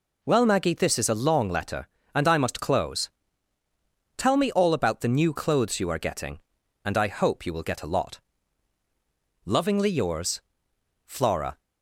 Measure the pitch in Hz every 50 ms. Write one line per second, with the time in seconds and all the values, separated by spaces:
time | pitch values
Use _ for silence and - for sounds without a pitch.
0 | _ _ _ _ _ 135 185 233 247 226 202 190 - 180 165 - 190 160 - -
1 | 113 - 113 107 123 160 160 147 113 95 87 80 76 - - 67 - _ _ _
2 | _ _ _ 139 147 165 165 151 131 117 - - - - 143 117 82 69 69 -
3 | - - _ _ _ _ _ _ _ _ _ _ _ _ _ _ _ _ _ _
4 | _ _ _ - - 262 269 277 277 240 - 180 180 170 160 131 - 113 110 _
5 | - 120 123 143 160 165 143 - - - 151 139 117 101 - - 98 85 82 82
6 | - 82 - - - 69 71 - _ _ _ _ _ _ _ _ _ 101 98 110
7 | 104 101 - - 190 151 92 _ - 90 80 82 82 - 85 - - 76 90 90
8 | - - - - _ _ _ _ _ _ _ _ _ _ _ _ _ _ _ _
9 | _ _ _ _ _ _ _ _ _ 85 104 151 170 214 202 202 202 214 185 139
10 | 101 87 82 78 87 - - - _ _ _ _ _ _ _ _ _ _ _ _
11 | _ _ - - 135 113 95 80 71 67 - _ _ _ _ _